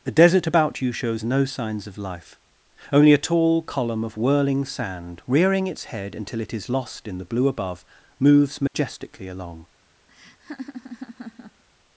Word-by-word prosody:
The - - -5
desert 175 +1 +6
about 160 -4 +2
you 125 -1 -1
shows 115 -2 -4
no 135 +4 +1
signs 110 -6 -6
of 105 -1 -13
life; 90 -4 -11 0.5
only 150 +1 +8
a 145 - +5
tall 165 +1 +2
column 120 -8 -4
of 110 -1 -9
whirling 140 +4 +1
sand, 95 -10 -8
rearing 190 +8 +3
its - - -7
head 100 -4 -9
until 110 +1 -7
it 110 - -7
is 110 -1 -7
lost 130 -2 -5
in 100 -4 -8
the 90 -1 -11
blue 125 +7 +1
above, 90 -8 -7 0.3
moves 145 0 +4
majestically 140 -7 -5
along. 85 -3 -12
125 Hz, 150 wpm, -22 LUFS, 100-145 Hz, 0.5 s, only